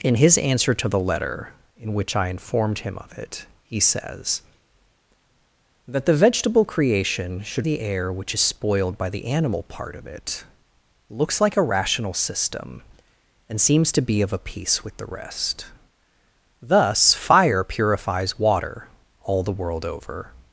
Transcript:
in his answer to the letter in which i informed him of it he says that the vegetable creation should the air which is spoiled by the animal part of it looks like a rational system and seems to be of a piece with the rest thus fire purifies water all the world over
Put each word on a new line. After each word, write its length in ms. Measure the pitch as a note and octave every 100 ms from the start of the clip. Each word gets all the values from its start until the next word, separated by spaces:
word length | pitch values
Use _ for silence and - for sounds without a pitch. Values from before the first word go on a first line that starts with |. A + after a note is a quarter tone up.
in 120 | C3
his 240 | A2+ D#3 -
answer 340 | C3+ B2+ -
to 160 | A#2 G#2
the 100 | G2
letter 500 | F#2 E2 C#2+ - - - _ _
in 140 | A2
which 220 | G#2 G2+
i 140 | G#2 F#2
informed 500 | F2+ - A#2 G#2+ G#2
him 180 | G#2 F#2
of 180 | -
it 300 | - - - - _ _
he 120 | A2+
says 640 | - - - - - - - _ _ _ _ _ _ _ _ _ _ _ _ _ -
that 200 | C3 D3+
the 80 |
vegetable 500 | D3 G#3+ A#3 A#3+ A#3
creation 760 | G#3 - C3+ G2+ F#2+ - F2+ F2+
should 240 | G#2 -
the 160 | C#3 D3+
air 340 | G#2+ F#2+ F2+
which 220 | F#2 F#2+
is 60 | -
spoiled 580 | - - G#2 G2+ F#2 G#2
by 100 | F#2
the 160 | G2+
animal 380 | - D3 D3+ E2+
part 320 | - - -
of 100 | C#2+
it 400 | - D2 - - - _ _ _ _ _ _
looks 320 | A2 D3+ -
like 160 | G#3 G3+
a 60 |
rational 500 | D3 G2 G2 - G#2
system 680 | F2 - G#2 - - - B1 - - _ _ _ _ _
and 100 | A2
seems 320 | - D3+ D#3+
to 100 | -
be 180 | B2 G#2
of 120 | G2
a 60 | G2
piece 440 | - F#2+ F2+ -
with 160 | G#2+ -
the 80 | G#2
rest 580 | F#2 - - - - - - _ _ _ _ _ _ _ _
thus 540 | A#2+ G3 G2+ A2 -
fire 480 | - - F#3 F3 F#2+
purifies 760 | F#2+ - G#2+ G2+ - F#2 F#2+ -
water 480 | G#2+ F#2+ D#2+ - - - _ _
all 200 | - F#2+
the 160 | F#2 G2
world 240 | F2 E2
over 480 | E2 D2+ - E2 - - -